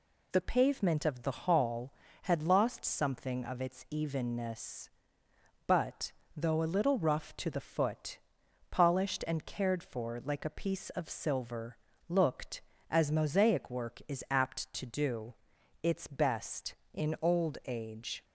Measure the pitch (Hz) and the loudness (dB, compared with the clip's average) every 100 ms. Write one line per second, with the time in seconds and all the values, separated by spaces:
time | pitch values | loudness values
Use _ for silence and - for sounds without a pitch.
0 | _ _ _ 185 - 247 269 277 190 156 | _ _ _ -2 2 4 4 4 2 2
1 | 156 127 127 - - 165 120 117 127 _ | 0 -2 -6 -4 2 4 2 -2 -8 _
2 | - - - 165 156 190 233 - - - | -20 -12 -2 0 4 4 4 -2 -8 0
3 | 143 131 131 127 123 123 131 - - 151 | 0 0 -4 -4 -4 -4 -6 -8 -6 -4
4 | 151 135 123 120 117 113 - - - _ | -2 -2 -2 -2 -4 -6 -10 -14 -16 _
5 | _ _ _ _ _ _ - 180 117 - | _ _ _ _ _ _ 2 2 2 -6
6 | - - _ - 160 160 160 185 269 262 | -12 -12 _ -4 0 2 2 2 2 2
7 | 160 151 - - 165 156 - - 123 104 | 2 0 -2 -6 -4 -4 -6 -2 -2 -2
8 | - - _ _ _ _ - - 175 180 | -12 -16 _ _ _ _ -6 4 6 6
9 | 196 - - 160 - - 190 185 - 127 | 0 -4 -2 -2 -4 -2 0 0 -2 -6
10 | 117 120 135 147 151 - 196 190 - - | -4 -4 -4 -4 -4 -4 -4 -4 -4 -8
11 | 160 - 160 131 120 117 113 - _ _ | -8 -4 0 0 -2 -6 -6 -12 _ _
12 | - 180 151 - - - - _ _ 165 | -2 4 4 2 -12 -12 -16 _ _ 2
13 | 143 156 151 165 226 165 - 123 117 - | 2 2 2 4 4 4 0 -4 -4 -8
14 | - 135 - 135 131 - - - 123 143 | -8 -8 0 0 0 -4 -10 -8 -6 -2
15 | 147 117 110 - _ _ _ _ - 165 | 0 -2 -6 -14 _ _ _ _ -2 -2
16 | - 135 143 113 - - - - _ - | -6 0 2 2 -4 -10 -12 -14 _ -4
17 | 151 156 170 175 165 131 - 120 110 110 | -2 0 2 2 0 -4 -6 -6 -6 -8
18 | - - _ | -10 -10 _